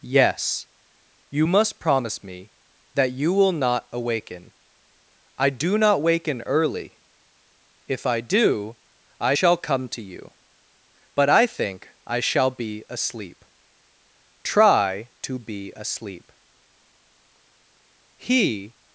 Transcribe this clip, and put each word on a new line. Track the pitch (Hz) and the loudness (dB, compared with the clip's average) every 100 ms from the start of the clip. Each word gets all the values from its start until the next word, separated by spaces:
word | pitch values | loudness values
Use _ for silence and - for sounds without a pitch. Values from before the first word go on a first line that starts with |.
"Yes. | 123 135 117 - - - - _ _ _ _ _ _ | 2 4 4 2 -6 -6 -10 _ _ _ _ _ _
You | 143 | -2
must | 160 190 220 - | 2 2 2 -2
promise | 165 135 117 - | 0 0 0 -8
me | 98 90 98 _ _ _ _ | -10 -14 -16 _ _ _ _
that | - 131 | 0 0
you | 127 151 | 0 0
will | 196 196 | 4 4
not | 170 127 123 - | 2 0 0 -4
awaken." | 123 120 113 - 90 90 _ _ _ _ _ _ _ _ - | -6 -2 -4 -6 -16 -16 _ _ _ _ _ _ _ _ -2
"I | 139 | -2
do | 131 165 214 | 0 -2 2
not | 214 175 | 2 4
waken | 160 165 160 127 | 2 0 -2 -6
early. | 104 147 156 95 85 _ _ _ _ _ _ _ _ _ - | 0 0 2 -2 -8 _ _ _ _ _ _ _ _ _ -8
If | 131 131 | -4 -2
I | 117 | -2
do | 117 202 214 113 104 117 _ _ _ _ | 0 2 2 2 -4 -12 _ _ _ _
I | 120 | 0
shall | 143 180 175 | 2 4 2
come | - 135 127 | 0 -4 -4
to | - | -10
you, | 98 90 - _ _ _ _ _ _ _ _ - | -12 -14 -16 _ _ _ _ _ _ _ _ 0
but | 139 | 4
I | 170 240 | 4 2
think | - 107 92 - _ - | -2 -6 -6 -18 _ -6
I | 123 | -4
shall | - 151 131 | -2 0 0
be | 127 113 107 - | -2 -8 -8 -10
asleep." | 123 - 113 95 - _ _ _ _ _ _ _ _ _ _ | -8 -8 -8 -12 -14 _ _ _ _ _ _ _ _ _ _
"Try | - 208 214 127 98 95 120 _ | -2 4 6 6 2 -4 -10 _
to | - 127 | -10 -10
be | 113 101 98 - | -8 -10 -10 -12
asleep." | 107 - 107 92 - _ _ _ _ _ _ _ _ _ _ _ _ _ _ _ _ _ _ _ | -10 -10 -10 -14 -18 _ _ _ _ _ _ _ _ _ _ _ _ _ _ _ _ _ _ _
He | - 254 175 104 101 _ _ | 0 2 2 0 -8 _ _